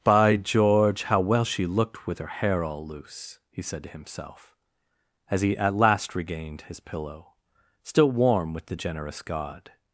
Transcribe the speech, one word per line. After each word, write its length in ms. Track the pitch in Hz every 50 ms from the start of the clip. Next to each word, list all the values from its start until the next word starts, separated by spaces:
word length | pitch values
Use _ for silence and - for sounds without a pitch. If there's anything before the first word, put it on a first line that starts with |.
| _
"By 320 | 110 104 107 107 107 107
George! 680 | 104 98 - - 113 107 104 104 104 107 104 101 - -
how 160 | - 110 98
well 260 | 92 95 113 120 120
she 220 | - - - 92
looked 400 | 87 90 107 110 - - - -
with 100 | - 87
her 240 | - 85 - - -
hair 220 | 113 101 95 87 82
all 240 | 78 76 76 78
loose," 500 | 78 76 73 71 - - - - - - _ _ _
he 100 | _ 90
said 220 | 85 - - 76 73
to 60 | -
himself, 640 | - 78 78 - - - 73 - - - - _ _ _ _ _ _ _ _ _ _ _ _ _ _ _ _ _
as 120 | 101 95
he 140 | 101 98 101
at 200 | 101 101 98 98
last 400 | 101 113 110 104 101 - - -
regained 460 | 90 85 85 85 80 80 78 76 76
his 180 | - - 87 -
pillow, 560 | _ - - 80 78 73 76 78 - _ _ _ _ _ _ _ _ _ _ _ _
still 260 | - - 160 151 139
warm 420 | 123 117 123 127 113 95 82 80
with 140 | 80 80 -
the 100 | - 87
generous 480 | 80 - 90 80 78 76 76 71 -
god. 500 | - - 82 78 76 71 69 - _ - _ _ _ _